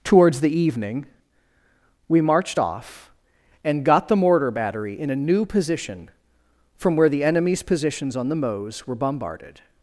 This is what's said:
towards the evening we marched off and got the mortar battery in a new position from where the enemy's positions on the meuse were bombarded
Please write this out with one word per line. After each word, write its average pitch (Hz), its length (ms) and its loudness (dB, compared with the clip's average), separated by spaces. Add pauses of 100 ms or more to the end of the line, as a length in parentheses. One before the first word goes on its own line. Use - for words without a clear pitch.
towards 170 380 6
the 156 80 2
evening 139 560 -2 (1000)
we 165 140 4
marched 156 380 0
off 98 560 -6 (500)
and 147 220 -2
got 151 220 4
the 220 80 2
mortar 175 360 2
battery 107 480 -6
in 147 120 -6
a 131 40 -2
new 170 300 0
position 147 640 -4 (680)
from 175 180 0
where 156 140 4
the 143 140 0
enemy's 170 380 0
positions 147 540 -2
on 127 140 -4
the 156 60 -2
meuse 110 520 -6
were 127 80 -6
bombarded 117 680 -8 (220)